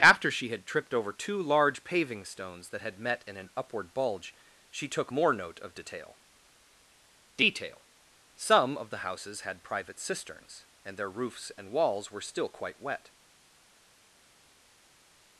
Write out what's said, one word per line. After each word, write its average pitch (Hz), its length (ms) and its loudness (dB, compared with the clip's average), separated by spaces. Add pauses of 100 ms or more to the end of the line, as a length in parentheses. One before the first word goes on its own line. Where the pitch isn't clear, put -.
After 170 300 10
she 123 180 -4
had 107 160 -6
tripped - 300 -2
over 104 180 2
two 202 260 -4
large 147 440 4
paving 127 420 -2
stones 90 440 -12
that 104 120 -6
had 107 160 -6
met 120 300 -2
in 101 100 -10
an 92 180 -12
upward 104 380 -6
bulge, 117 400 -2 (380)
she - 160 -6
took 139 260 -4
more 147 220 4
note 90 260 -6
of - 160 -14
detail - 420 -12 (1160)
detail. - 480 0 (520)
Some 147 420 4
of 110 120 -8
the 104 100 -6
houses 95 420 -8
had 95 220 -8
private 101 360 -6
cisterns, - 680 -10 (180)
and 98 120 -10
their 98 140 -4
roofs 113 460 -6
and 101 160 -12
walls 117 380 2
were 104 100 -8
still - 280 -4
quite - 320 -8
wet. - 300 -8 (2250)